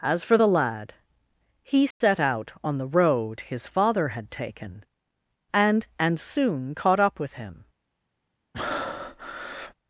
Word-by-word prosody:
As 170 +3 0
for 230 +4 +5
the 225 -1 +6
lad 125 - 0 0.7
he 275 0 +3
set 205 -8 +1
out 130 -6 -1
on 150 -2 -2
the 130 -1 -5
road 130 -9 +2
his 125 -2 -7
father 195 - +1
had 115 -1 -11
taken 105 -5 -11 0.7
and 210 +2 +3
and 165 0 +1
soon 150 - -2
caught 185 +4 +2
up 200 -3 +3
with 145 -3 -7
him. 100 -9 -15
155 Hz, 125 wpm, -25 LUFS, 120-200 Hz, 0.7 s, the